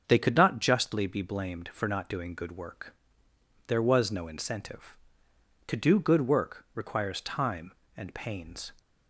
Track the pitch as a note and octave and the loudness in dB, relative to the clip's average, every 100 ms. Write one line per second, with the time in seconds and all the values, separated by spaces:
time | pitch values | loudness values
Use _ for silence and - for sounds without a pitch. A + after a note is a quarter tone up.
0 | - A#2+ B2+ A#2+ F#3 A#2+ - B2 - G#2+ | 4 4 6 6 4 4 2 2 2 -2
1 | G2 G#2 F2+ G2 F#2 F2 F2 - G#2+ G2 | -2 -4 -4 -4 -4 -8 -12 -6 -2 -2
2 | F2 F#2 F2 E2+ F2 F2 E2+ - - _ | -4 -8 -8 -8 -8 -8 -12 -14 -20 _
3 | _ _ _ _ _ _ - A#2 A2+ B2+ | _ _ _ _ _ _ -2 2 4 4
4 | A2 G2 E2 D#2 - A2 - - - - | 2 -4 -6 -10 -6 -6 -8 -14 -16 -20
5 | _ _ _ _ _ _ - A#2+ C#3+ G3+ | _ _ _ _ _ _ -8 0 4 4
6 | D#3 E3 B2 C#3 - - _ - - A2 | 6 4 4 2 2 -10 _ -10 -4 -2
7 | G2+ F#2 - - C3 F2 F2 _ _ - | -2 -6 -8 -2 -2 -2 -10 _ _ -12
8 | G2 - A#2+ G2 E2 - - - _ _ | -12 -8 -8 -8 -10 -12 -14 -16 _ _